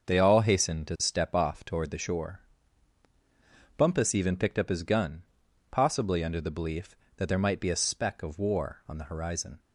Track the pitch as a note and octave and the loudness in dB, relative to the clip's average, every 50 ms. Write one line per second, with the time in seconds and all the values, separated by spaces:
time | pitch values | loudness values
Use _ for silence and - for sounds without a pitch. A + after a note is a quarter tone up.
0 | _ - F#2 F#2 F#2+ G2 G#2 A2+ G#2+ A2+ G2+ F#2 - - E2 D#2+ D#2 - E2+ - | _ 2 4 6 8 8 8 6 6 4 4 4 2 -2 -2 -6 -4 -6 -4 -4
1 | - - - F2+ E2 - - F2+ E2 C#2+ D2+ - - - - E2 D#2+ D2 - - | -4 -2 0 -2 -2 0 2 0 0 0 -2 -8 -8 -4 -4 -4 -2 -4 -6 -8
2 | - - F2+ E2+ D#2 E2 F#2+ - _ _ _ _ _ _ _ _ _ _ _ _ | -4 -4 -4 -4 -4 -6 -10 -16 _ _ _ _ _ _ _ _ _ _ _ _
3 | _ _ _ _ _ _ _ _ _ _ - - - _ _ - D3 E3+ F3+ D#3+ | _ _ _ _ _ _ _ _ _ _ -20 -20 -20 _ _ 2 2 4 4 2
4 | A2+ - - G2+ F2+ F#2 F#2 F2+ - G#2 - - G2+ - F#2+ E2 - - G#2 A2+ | 0 2 2 2 2 2 2 2 0 0 0 -2 -2 -2 -2 -4 0 0 0 0
5 | G2 D2+ D2 E2+ - _ _ _ _ _ _ _ _ _ - B2 C3+ D3+ - - | 0 -2 -6 -12 -18 _ _ _ _ _ _ _ _ _ 0 2 2 2 2 -2
6 | A#2 F#2+ F2+ E2+ E2 E2 E2 E2+ D2+ D#2+ D2+ E2+ E2 D#2+ D#2+ D#2 - - - _ | -2 0 0 0 0 -2 -2 -2 -4 -4 -6 -4 -4 -4 -4 -6 -8 -12 -20 _
7 | _ _ _ _ F#2+ E2+ F#2+ F#2 G2 G2+ F#2+ D#2+ - F2+ E2+ - - - - _ | _ _ _ _ -2 0 0 2 2 0 0 0 0 -2 0 0 -2 -4 -4 _
8 | A#2 G2+ - - - D#2+ D#2 F2+ G2+ G#2 G#2 F2+ C#2+ - - - _ - D2 D#2 | -4 -4 -4 -6 -10 -10 -6 -4 -2 0 0 0 -2 -4 -8 -14 _ -12 -10 -10
9 | D2 - E2 D#2+ E2 E2+ F2 - - - C#2 - _ _ | -8 -8 -8 -6 -4 -4 -4 -6 -8 -10 -14 -18 _ _